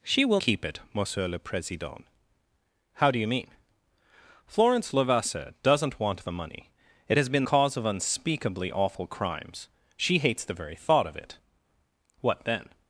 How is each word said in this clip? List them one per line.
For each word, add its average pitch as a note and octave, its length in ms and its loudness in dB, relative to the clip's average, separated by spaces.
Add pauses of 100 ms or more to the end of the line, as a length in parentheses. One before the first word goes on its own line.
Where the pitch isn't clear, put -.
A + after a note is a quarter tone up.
"She - 220 2
will G#3+ 160 4
keep - 260 0
it, - 140 -8 (140)
Monsieur G2 360 -2
le F2 100 -4
Président." E2+ 640 -8 (920)
"How C#3+ 140 6
do B2 80 2
you A2 80 0
mean?" A#2+ 240 -4 (960)
"Florence A#3 460 2
Levasseur B2+ 720 0
doesn't C#3+ 360 4
want G2+ 280 -2
the F2+ 60 -4
money. - 420 -10 (340)
It - 80 4
has C3+ 140 2
been C3+ 160 0
cause C#3 300 4
of A#2 80 -4
unspeakably F#2+ 880 -4
awful F#2+ 340 -2
crimes. - 600 -6 (300)
She F3+ 180 0
hates C3+ 280 0
the F#2 100 -6
very D#2+ 220 -10
thought D#3 300 2
of D2+ 80 -10
it." - 220 -14 (840)
"What - 240 0
then?" A2+ 240 -4 (180)